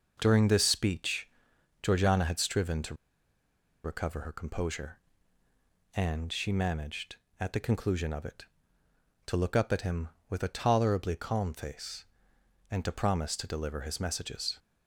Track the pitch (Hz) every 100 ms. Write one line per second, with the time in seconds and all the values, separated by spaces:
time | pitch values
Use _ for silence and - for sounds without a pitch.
0 | _ - 110 110 107 101 - - 104 85
1 | - - - _ _ _ _ _ - 92
2 | 98 95 85 85 - 104 90 78 78 -
3 | _ _ _ _ _ _ _ _ 78 -
4 | 82 78 73 - 80 - 87 - 73 -
5 | _ _ _ _ _ _ _ _ _ -
6 | 90 80 82 - - 98 90 80 73 -
7 | - - _ _ 95 107 - 107 104 90
8 | 82 76 - - - _ _ _ _ _
9 | _ _ - 90 90 117 107 98 95 85
10 | 80 _ _ 92 92 - 120 113 113 101
11 | 92 85 - 110 90 78 76 - - -
12 | - _ _ _ _ _ _ 101 87 -
13 | 104 90 76 - - 78 78 73 73 -
14 | 90 - - - - - _ _